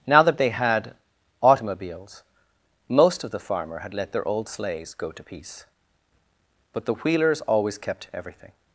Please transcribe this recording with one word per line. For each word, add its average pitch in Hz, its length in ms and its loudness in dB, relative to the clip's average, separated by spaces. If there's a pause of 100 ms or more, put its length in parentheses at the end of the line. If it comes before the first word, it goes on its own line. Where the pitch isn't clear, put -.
Now 147 160 8
that 160 140 4
they 131 120 2
had 113 440 0 (480)
automobiles, 98 800 2 (680)
most 160 340 4
of 113 80 -10
the 104 80 -6
farmer 82 400 -6
had 95 140 -12
let 98 180 -6
their - 160 -4
old 107 220 -4
sleighs 85 480 -8
go 82 160 -8
to 78 120 -18
piece. - 440 -18 (1080)
But - 140 -6
the 117 80 -2
Wheelers 160 480 0
always 104 360 0
kept - 340 -8
everything. 90 400 -14 (220)